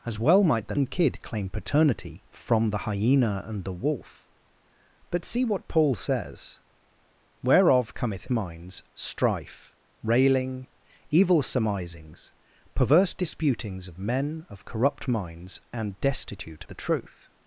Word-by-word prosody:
As 115 -2 +1
well 170 - +5
might 120 - +1
the - - -3
and 140 -3 -1
kid 170 -7 -1
claim 105 -4 -6
paternity 140 +7 -1
from 110 -2 -1
the 105 - -3
hyena 110 0 0
and 105 -4 -7
the 95 - -6
wolf. 90 - -6 0.8
But 175 -1 0
see 250 +1 +6
what 210 -4 -4
Paul 155 -6 +2
says; - - -4 0.8
"Whereof 130 - +4
Cometh 110 -1 -5
minds, 90 -5 -3
strife, - - 0 0.3
railing, 130 +2 +1 0.4
evil 175 -1 +4
surmisings, 90 - 0 0.4
perverse 175 +7 +4
disputings 115 - 0
of 90 0 -16
men 140 - -4
of 100 -2 -13
corrupt 135 +4 -2
minds 90 -5 -3
and 105 -5 -6
destitute 100 - 0
the - - -14
truth.'' - - -5
120 Hz, 125 wpm, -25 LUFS, 100-140 Hz, 0.8 s, see